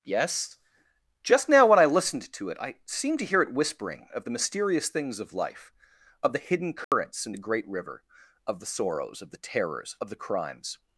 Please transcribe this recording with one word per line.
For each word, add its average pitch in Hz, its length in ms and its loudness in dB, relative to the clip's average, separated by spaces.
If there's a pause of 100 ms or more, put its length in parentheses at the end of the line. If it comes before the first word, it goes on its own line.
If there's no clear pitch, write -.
Yes. - 540 -2 (640)
Just - 260 4
now 277 200 8
when 214 100 10
I 170 80 10
listened 147 480 0
to 95 160 -6
it, 80 100 -6
I 127 260 -10
seemed 294 340 -2
to 220 60 -2
hear 185 180 4
it - 100 -2
whispering 98 640 -4
of 117 80 -6
the 120 80 -6
mysterious 180 580 0
things 135 300 -4
of 92 160 -10
life, - 360 -4 (520)
of 135 100 0
the 143 60 -2
hidden 175 340 -2
currents - 540 -2
in 110 60 -8
the 98 60 -8
great 107 300 -4
river, 87 380 -8 (420)
of 95 140 -6
the 107 40 -16
sorrows, 80 560 -4
of 82 100 -18
the - 60 -20
terrors, 80 600 -6
of 104 100 -8
the 107 60 -10
crimes." 76 640 -6 (180)